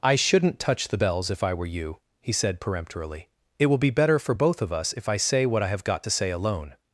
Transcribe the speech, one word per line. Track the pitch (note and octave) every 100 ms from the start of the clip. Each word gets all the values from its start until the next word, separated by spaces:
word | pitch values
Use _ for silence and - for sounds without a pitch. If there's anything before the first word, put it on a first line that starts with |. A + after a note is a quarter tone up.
"I | C3
shouldn't | C#3 - F#3+ F3 -
touch | - B2+ -
the |
bells | G2 G2+ F2+ F2+
if | G2
I | F#2+
were | F2
you," | F2 E2+ D#2+ D#2 _ _
he | -
said | A2 G#2+ F2+
peremptorily. | - F2+ F2 E2+ D#2+ D#2 - _ _ _
"It |
will | C#3+ C#3
be | C#3
better | B2 D3+ D3+
for | -
both | A2 D#3 F3
of | F#2+
us | D#2+ D#2+
if | - -
I | G#2
say | - C3+ C3
what | A2+
I | F#2+
have | G2
got | - F#2+
to | -
say | - F#2+
alone." | F2 G#2 F#2+ D2 - _